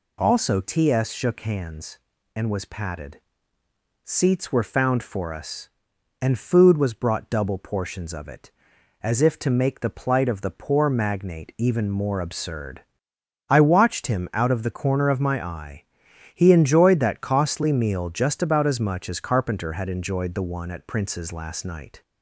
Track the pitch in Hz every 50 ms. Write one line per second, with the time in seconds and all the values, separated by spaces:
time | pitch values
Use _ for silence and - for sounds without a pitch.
0 | _ _ _ - 95 101 240 233 - - 104 95 - - - 165 160 151 127 113
1 | 110 - - - - 123 113 - - 113 107 98 87 82 78 78 - - - _
2 | _ _ _ _ _ _ _ 110 113 110 104 98 - _ - 104 107 92 87 82
3 | 73 69 - - _ _ _ _ _ _ _ _ _ _ _ _ _ _ _ _
4 | _ - - - 180 185 190 - - - - 123 107 - - 135 131 131 127 120
5 | - - - 101 87 82 80 78 76 - - - - _ _ _ _ _ _ _
6 | _ _ _ _ 127 131 131 - - - 175 180 185 185 175 147 143 123 113 _
7 | - 120 110 - - _ - 110 104 98 101 92 - - 104 98 90 - - 95
8 | 85 82 82 76 73 71 65 - - - _ _ _ _ _ _ _ _ _ _
9 | - 113 117 110 147 160 - _ - 143 123 123 127 135 - - - 110 - -
10 | - 131 127 131 135 123 110 98 101 95 - _ - - 143 143 151 147 135 117
11 | 107 104 101 95 101 95 82 80 85 - _ - 117 123 113 117 107 101 98 98
12 | 101 104 101 95 87 85 - - - 90 82 76 71 67 64 - _ _ _ _
13 | _ _ _ _ _ _ _ _ _ _ 139 151 151 147 170 185 226 233 - -
14 | - - 113 90 90 - - 107 120 123 127 113 110 117 - - - 139 139 139
15 | 143 143 139 131 139 139 139 117 78 87 82 78 76 71 71 - _ _ _ _
16 | _ _ _ - - - _ - 170 180 180 170 156 127 147 165 175 190 190 151
17 | 131 107 - _ - - 131 135 151 143 - - 156 156 143 127 117 107 98 90
18 | 87 87 82 - 120 147 - - 180 151 156 151 147 147 135 117 117 101 92 90
19 | - - 87 - - - 123 131 - - 110 92 87 80 80 95 95 95 90 92
20 | 90 - 98 92 90 90 87 101 95 87 87 87 85 87 90 - _ - - 110
21 | 101 - - - 82 80 87 82 80 80 82 - - 92 82 78 65 - - -
22 | _ _ _ _